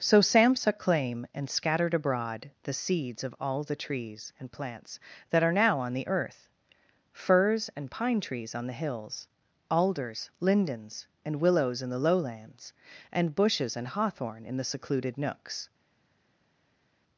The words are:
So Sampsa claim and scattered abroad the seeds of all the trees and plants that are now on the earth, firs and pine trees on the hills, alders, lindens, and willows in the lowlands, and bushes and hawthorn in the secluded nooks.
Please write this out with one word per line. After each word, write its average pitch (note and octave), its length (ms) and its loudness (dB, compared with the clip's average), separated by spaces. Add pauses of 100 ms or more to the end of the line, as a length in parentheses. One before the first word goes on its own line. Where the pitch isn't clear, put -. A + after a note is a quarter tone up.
So G#3 160 8
Sampsa A3+ 560 4
claim B2+ 560 0
and C#3+ 160 -6
scattered E3 460 0
abroad B2+ 560 -2 (140)
the C#3+ 80 -4
seeds C3+ 500 -4
of B2+ 160 -6
all C#3 260 -2
the C#3+ 120 -4
trees A#2 640 -8
and B2+ 100 -12
plants - 480 -12 (300)
that E3 160 4
are E3 80 4
now F#3+ 260 4
on B2 140 -2
the C3 160 -4
earth, - 400 -4 (640)
firs G3+ 640 2
and C#3+ 140 -8
pine A#3 320 0
trees A#2 320 -6
on A#2+ 120 -4
the B2+ 60 -6
hills, B2 560 -6 (420)
alders, D#3+ 600 0 (100)
lindens, E3+ 680 0 (200)
and D#3 120 -2
willows C#3+ 440 2
in B2+ 80 -6
the B2 80 -4
lowlands, C3 760 -2 (400)
and E3+ 240 0
bushes G3 400 2
and B2 120 -6
hawthorn B2 580 -4
in B2 100 -4
the C3 80 -2
secluded C3 540 -2
nooks. - 500 -6 (1500)